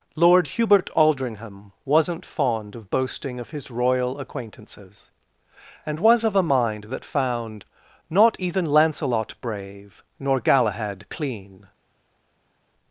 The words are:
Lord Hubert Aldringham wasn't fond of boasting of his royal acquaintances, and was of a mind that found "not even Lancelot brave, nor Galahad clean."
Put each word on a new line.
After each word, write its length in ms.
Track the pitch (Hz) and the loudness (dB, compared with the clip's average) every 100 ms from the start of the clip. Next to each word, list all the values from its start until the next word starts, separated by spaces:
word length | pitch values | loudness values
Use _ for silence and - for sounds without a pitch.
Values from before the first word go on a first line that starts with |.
| _ | _
Lord 320 | - 170 180 170 | 2 4 4 2
Hubert 420 | - 226 202 - | -2 4 4 2
Aldringham 760 | - 156 139 127 104 110 98 101 _ | 2 2 2 -4 -6 -10 -12 -16 _
wasn't 400 | - 151 156 165 | 2 2 2 -6
fond 500 | - - 135 113 104 | -8 -2 0 0 -6
of 140 | 117 101 | -12 -4
boasting 500 | 135 131 - 135 123 | -2 -2 -6 -8 -8
of 120 | 120 | -8
his 200 | 151 - | -10 -8
royal 480 | 120 127 127 127 139 | -2 0 2 -2 -4
acquaintances, 880 | 135 139 113 - 107 - 95 101 - _ _ _ _ _ - - | -8 -8 -10 -14 -16 -16 -16 -20 -20 _ _ _ _ _ -20 -12
and 140 | - 156 | -8 2
was 260 | 214 233 | 4 4
of 100 | 220 | 2
a 80 | 190 | 2
mind 420 | 170 135 117 107 | 2 2 2 -2
that 200 | 104 135 | -8 -10
found 600 | - 143 131 120 113 107 - _ _ _ _ | -4 -2 0 -2 -4 -10 -14 _ _ _ _
"not 280 | 165 226 - | 4 4 4
even 320 | 185 175 165 | -2 -2 4
Lancelot 640 | 151 160 147 139 117 110 - | 4 4 2 0 0 -2 -6
brave, 600 | 120 104 98 101 101 - _ _ | -6 -6 -8 -14 -18 -20 _ _
nor 200 | 139 131 | -2 0
Galahad 680 | 160 139 113 104 104 98 - | 4 4 2 -2 -6 -6 -12
clean." 580 | - 147 110 98 98 101 _ _ _ _ _ _ _ _ _ _ _ _ | -6 -6 -6 -12 -20 -20 _ _ _ _ _ _ _ _ _ _ _ _